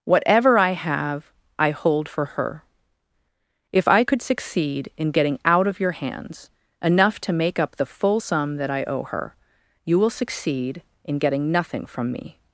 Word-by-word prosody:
'Whatever 230 +7 +6
I 185 -2 +5
have, 145 -4 -4 0.3
I 155 -1 +4
hold 150 0 0
for 150 -2 -4
her. 140 - -6 1.1
If 190 -1 +3
I 210 +5 +7
could 270 -2 0
succeed 150 - -3
in 155 -1 -2
getting 145 -3 +1
out 175 +3 +5
of 200 0 -3
your 185 -2 +1
hands 140 -6 -10 0.3
enough 190 +5 +4
to 185 - -2
make 165 +1 0
up 155 - -1
the 140 - -1
full 200 - 0
sum 150 -9 -2
that 140 -1 -4
I 135 -1 -2
owe - - -4
her' - - -7 0.5
'You 170 +2 +3
will 220 +2 +4
succeed 155 - -5 0.2
in 145 -3 -3
getting 145 +1 0
nothing 175 -1 -2
from 125 0 -5
me. - - -11
165 Hz, 170 wpm, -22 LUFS, 145-190 Hz, 1.1 s, I